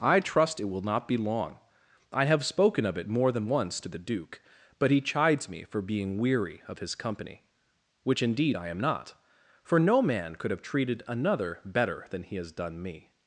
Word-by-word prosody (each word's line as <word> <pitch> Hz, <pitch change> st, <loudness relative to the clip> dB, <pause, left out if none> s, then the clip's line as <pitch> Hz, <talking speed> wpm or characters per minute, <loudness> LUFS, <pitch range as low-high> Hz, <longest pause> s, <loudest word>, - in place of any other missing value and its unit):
"I 190 Hz, +3 st, +7 dB
trust 160 Hz, -4 st, +2 dB
it -, -, -3 dB
will 95 Hz, -1 st, -4 dB
not 105 Hz, +4 st, -1 dB
be 125 Hz, -, +2 dB
long. 110 Hz, -1 st, -2 dB, 0.5 s
I 135 Hz, +2 st, +3 dB
have 155 Hz, 0 st, +4 dB
spoken 200 Hz, +7 st, +4 dB
of -, -, -2 dB
it -, -, -5 dB
more 125 Hz, +4 st, +3 dB
than 115 Hz, -4 st, -3 dB
once 115 Hz, -9 st, 0 dB
to -, -, -10 dB
the -, -, -9 dB
duke, 90 Hz, -2 st, -7 dB, 0.4 s
but 135 Hz, -1 st, +4 dB
he 140 Hz, -, +7 dB
chides 145 Hz, +2 st, +3 dB
me 85 Hz, -4 st, -11 dB
for 105 Hz, -, -4 dB
being 100 Hz, -1 st, -3 dB
weary 120 Hz, -5 st, 0 dB
of -, -, -11 dB
his -, -, -5 dB
company; -, -, -8 dB, 0.6 s
which 130 Hz, 0 st, +2 dB
indeed 120 Hz, +6 st, +2 dB
I 85 Hz, -1 st, -6 dB
am 85 Hz, -, -6 dB
not, -, -, -2 dB, 0.5 s
for 170 Hz, -, +3 dB
no 215 Hz, +11 st, +6 dB
man 80 Hz, -, -1 dB
could -, -, -4 dB
have -, -, -4 dB
treated 125 Hz, -4 st, -1 dB
another 120 Hz, -8 st, -1 dB
better 120 Hz, +5 st, 0 dB
than 95 Hz, -2 st, -7 dB
he 95 Hz, +2 st, -10 dB
has 85 Hz, -3 st, -7 dB
done 85 Hz, 0 st, -8 dB
me. 90 Hz, -4 st, -12 dB
115 Hz, 210 wpm, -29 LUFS, 95-140 Hz, 0.6 s, I